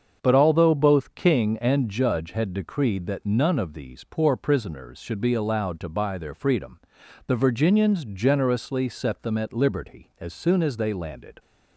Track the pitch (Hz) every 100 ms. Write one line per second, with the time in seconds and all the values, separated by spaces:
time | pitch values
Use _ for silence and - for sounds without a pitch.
0 | _ _ 131 131 156 156 165 151 147 147
1 | - - 175 139 107 110 120 143 120 101
2 | 127 85 82 113 107 92 87 - 135 95
3 | 87 98 104 110 156 156 87 78 67 64
4 | - - 156 127 - 143 104 69 64 -
5 | - 107 120 117 107 110 95 87 82 87
6 | 104 95 78 69 139 117 64 - _ _
7 | - - - 120 131 120 160 214 214 190
8 | 123 95 123 143 131 123 - 131 131 -
9 | 120 - 117 110 110 110 139 92 - -
10 | - _ 87 - 170 185 160 113 107 98
11 | 80 65 101 - _ _ _